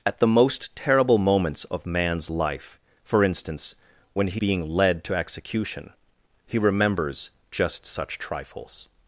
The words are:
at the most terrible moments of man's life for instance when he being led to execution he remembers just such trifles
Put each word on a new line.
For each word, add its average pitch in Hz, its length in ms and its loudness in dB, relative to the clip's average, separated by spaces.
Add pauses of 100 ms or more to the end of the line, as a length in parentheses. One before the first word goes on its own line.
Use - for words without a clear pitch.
at - 160 -2
the 117 80 4
most 117 480 4
terrible 131 440 2
moments 95 460 2
of - 200 -6
man's 85 460 -2
life 78 500 -4 (240)
for 107 180 2
instance 87 540 -2 (380)
when 98 140 0
he 98 140 -4
being 98 320 0
led 87 380 2
to 95 100 -4
execution - 760 -6 (540)
he 117 140 -4
remembers 98 720 0 (200)
just - 340 -2
such - 340 -6
trifles - 680 -12 (180)